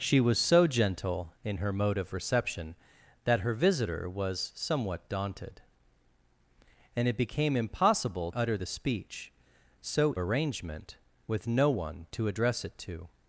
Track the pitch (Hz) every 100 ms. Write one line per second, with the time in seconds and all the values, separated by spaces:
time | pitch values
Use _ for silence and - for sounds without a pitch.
0 | - 139 120 117 - 170 175 120 104 90
1 | 92 87 82 _ 107 98 101 98 104 98
2 | 87 95 - 123 - - 80 - _ -
3 | - _ - 117 110 110 180 165 101 85
4 | 87 95 95 90 - - - 151 104 85
5 | _ 98 101 95 92 - - _ _ _
6 | _ _ _ _ _ _ _ _ _ -
7 | 120 110 120 - 151 131 113 - 196 220
8 | 113 90 85 123 117 104 92 - - 110
9 | - - - _ _ _ _ _ - -
10 | 151 90 87 123 156 113 82 78 - -
11 | _ _ - 110 117 117 147 113 78 80
12 | 82 - 110 98 120 117 92 - - 82
13 | 85 _